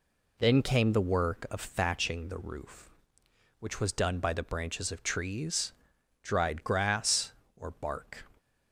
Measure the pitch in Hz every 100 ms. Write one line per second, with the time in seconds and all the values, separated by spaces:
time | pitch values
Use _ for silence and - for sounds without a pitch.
0 | _ _ _ _ 110 135 - 127 110 107
1 | 90 92 85 82 - - - - 87 87
2 | - 85 85 90 82 73 - - - _
3 | _ _ _ _ _ _ 107 - 101 -
4 | 90 90 85 85 82 82 82 - 87 80
5 | - - 90 107 156 - - _ _ _
6 | _ _ - 98 85 80 - 95 101 104
7 | - - - - _ _ 82 - 78 71
8 | - - - _ _ _ _